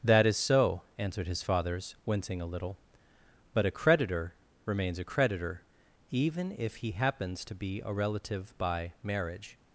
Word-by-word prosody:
"That 110 Hz, -2 st, +9 dB
is 110 Hz, -2 st, +5 dB
so," 130 Hz, -, +5 dB, 0.2 s
answered 95 Hz, -3 st, -3 dB
his 90 Hz, -1 st, -2 dB
fathers, 90 Hz, -1 st, -1 dB
wincing 95 Hz, -4 st, -1 dB
a 85 Hz, -, -5 dB
little; 90 Hz, +2 st, -6 dB, 0.8 s
"but -, -, +4 dB
a -, -, +3 dB
creditor 90 Hz, -, +4 dB, 0.3 s
remains 95 Hz, -4 st, -1 dB
a -, -, -4 dB
creditor, 95 Hz, -8 st, 0 dB, 0.5 s
even 165 Hz, +8 st, 0 dB
if 115 Hz, -2 st, -4 dB
he 115 Hz, -2 st, -4 dB
happens 105 Hz, -10 st, -1 dB
to -, -, -10 dB
be 100 Hz, +3 st, -5 dB
a 105 Hz, -, -3 dB
relative 105 Hz, +1 st, -3 dB
by 85 Hz, -1 st, -2 dB
marriage. 100 Hz, -1 st, -5 dB
100 Hz, 155 wpm, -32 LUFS, 90-110 Hz, 0.8 s, That